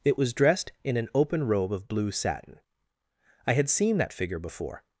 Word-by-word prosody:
It 140 - +3
was 135 -3 +1
dressed 145 +8 +4
in 130 -3 -1
an 115 -1 -2
open 150 +2 +2
robe 100 -4 +1
of 100 0 -5
blue 105 -2 -2
satin. - - -4 0.9
I - - +3
had 140 0 +2
seen 205 +8 +4
that 160 - -1
figure 90 -2 -5
before. 85 0 -10
125 Hz, 190 wpm, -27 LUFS, 105-145 Hz, 0.9 s, dressed